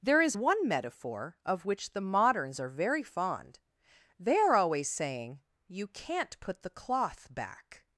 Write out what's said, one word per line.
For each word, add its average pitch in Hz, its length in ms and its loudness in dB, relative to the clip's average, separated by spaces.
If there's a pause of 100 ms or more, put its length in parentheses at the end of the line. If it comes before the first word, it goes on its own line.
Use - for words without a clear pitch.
There 302 180 6
is 302 160 2
one 320 320 2
metaphor 123 760 -4
of 185 200 -2
which 196 260 -4
the 202 100 -6
moderns 190 600 2
are 127 80 -4
very 208 340 0
fond; 175 560 -6 (600)
they 233 180 2
are 392 180 6
always 160 340 4
saying, 131 520 -6 (260)
"You 196 220 -8
can't - 500 -6
put - 220 -8
the 185 80 -10
cloth - 640 -4
back." - 540 -12 (120)